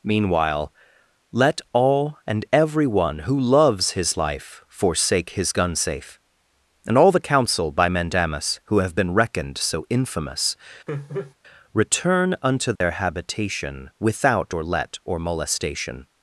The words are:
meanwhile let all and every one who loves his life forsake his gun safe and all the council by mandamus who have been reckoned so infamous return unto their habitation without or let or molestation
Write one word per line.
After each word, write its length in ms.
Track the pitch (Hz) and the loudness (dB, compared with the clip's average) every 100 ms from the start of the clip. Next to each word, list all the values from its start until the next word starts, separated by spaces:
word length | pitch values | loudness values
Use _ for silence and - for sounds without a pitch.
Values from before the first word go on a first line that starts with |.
meanwhile 680 | 101 107 101 82 78 76 73 _ _ _ _ _ _ | 0 0 2 2 2 -2 -6 _ _ _ _ _ _
let 300 | 113 135 - - | 2 2 2 -2
all 460 | 120 131 139 147 147 - | 2 2 2 -2 -8 -6
and 180 | 107 - | -4 2
every 360 | 147 156 151 143 | 2 4 2 2
one 320 | 98 82 76 | 2 2 -2
who 200 | 78 139 | -2 0
loves 520 | 123 135 156 101 - | 4 6 6 4 -2
his 260 | 98 87 - | -2 -2 -2
life 460 | 76 71 - - _ | -2 -4 -10 -20 _
forsake 640 | - 98 78 - 95 85 | 0 0 2 2 0 0
his 200 | - 90 | -4 -2
gun 240 | - 90 | 0 -2
safe 440 | 82 - 69 - - _ _ _ _ _ _ | -2 -4 -6 -10 -20 _ _ _ _ _ _
and 120 | - 117 | 0 6
all 140 | 185 | 6
the 80 | 170 | 4
council 520 | - 143 120 - 80 | 2 2 2 0 -2
by 180 | 76 87 | 2 2
mandamus 720 | 90 85 92 82 73 - - | 2 0 0 0 -2 -6 -8
who 140 | _ 104 | _ 0
have 160 | 92 | 2
been 180 | 85 90 | 0 0
reckoned 440 | 92 113 - 69 67 | 2 2 -2 -6 -6
so 280 | - 82 - | -4 -6 -2
infamous 680 | 120 131 - 71 - - - - - - 143 - 139 - _ - - _ | -2 -2 -4 -6 -4 -6 -6 -16 -18 -10 -10 -8 -10 -10 _ -20 -20 _
return 640 | 107 104 - 175 185 185 190 | -2 0 0 2 2 0 0
unto 300 | 135 131 - | 0 0 -2
their 180 | 104 87 | 0 -2
habitation 1000 | 85 92 85 - - 104 - 71 67 67 _ | 0 -4 -4 -8 -6 -6 -4 -8 -10 -16 _
without 560 | 110 104 139 110 - | -4 0 0 0 -2
or 100 | 85 | -6
let 360 | 80 85 62 - | -2 -4 -4 -10
or 140 | - 85 | -8 -6
molestation 880 | 85 82 76 - 80 73 - 64 69 _ | -4 -4 -4 -4 -4 -6 -10 -12 -16 _